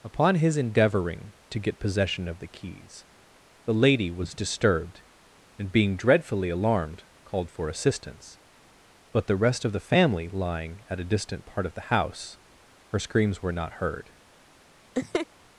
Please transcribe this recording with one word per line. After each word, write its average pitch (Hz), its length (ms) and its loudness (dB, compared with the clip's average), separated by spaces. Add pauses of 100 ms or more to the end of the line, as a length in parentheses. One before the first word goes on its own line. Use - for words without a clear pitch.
Upon 160 320 2
his 160 220 2
endeavouring 107 760 2 (180)
to 113 80 -4
get 104 200 -4
possession 95 480 0
of 85 120 -8
the 87 80 -12
keys, - 580 -16 (600)
the 117 80 0
lady 117 360 4
was 87 240 -4
disturbed, 87 720 0 (560)
and 98 120 -6
being 101 240 4
dreadfully 110 540 2
alarmed, 87 540 0 (200)
called 90 280 -4
for 80 180 -4
assistance; - 720 -4 (720)
but 113 160 0
the 104 80 2
rest 113 280 0
of 110 100 -2
the 101 60 -4
family 113 480 2
lying 87 640 -4
at 92 100 -4
a 90 40 -6
distant 98 420 -2
part - 200 -6
of 82 100 -6
the - 60 -10
house, - 580 -2 (520)
her 104 80 -2
screams 104 420 0
were 92 100 -4
not 85 220 -6
heard. - 380 -8 (1500)